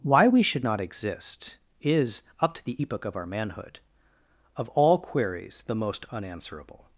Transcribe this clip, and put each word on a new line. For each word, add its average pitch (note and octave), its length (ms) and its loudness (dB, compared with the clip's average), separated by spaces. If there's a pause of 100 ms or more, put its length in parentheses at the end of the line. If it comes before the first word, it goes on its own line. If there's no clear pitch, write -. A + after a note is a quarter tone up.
Why C#3+ 240 6
we B3+ 140 6
should C3 240 0
not G#2+ 180 0
exist, - 760 -8 (220)
is, C#3+ 420 0 (160)
up - 160 0
to - 100 -12
the B2+ 180 -4
epoch A#2+ 240 -6
of G2+ 100 -6
our F2 120 -6
Manhood, G2+ 500 -8 (760)
of A#2 140 -6
all D#3 280 6
queries G2 720 -4
the A#2 80 -2
most G#2+ 340 -4
unanswerable. F2 760 -12 (120)